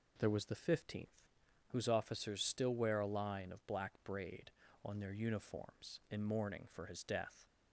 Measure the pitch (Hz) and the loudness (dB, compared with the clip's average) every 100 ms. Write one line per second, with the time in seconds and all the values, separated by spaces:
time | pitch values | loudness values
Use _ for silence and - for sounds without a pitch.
0 | _ - 110 104 - 113 - 160 - 95 | _ 2 4 4 0 -4 2 2 0 -10
1 | 87 - - _ _ - _ 127 117 113 | -10 -18 -20 _ _ -20 _ 0 4 4
2 | - 110 - 101 - - 127 120 113 107 | 4 -6 -4 -2 -2 2 2 4 4 4
3 | 101 101 104 98 90 90 - 98 95 - | 2 2 0 -2 -4 -10 -2 -2 -2 -6
4 | - 98 90 92 - _ - - - 104 | -4 -2 -2 -6 -14 _ -20 -10 -6 -4
5 | 98 101 113 107 - - - - - - | -2 0 0 0 -4 -8 -8 -14 -16 -16
6 | _ 107 104 110 104 85 82 - 90 90 | _ -2 2 2 2 -2 -8 -10 -8 -8
7 | - 98 90 - - _ _ | -2 -2 -2 -10 -20 _ _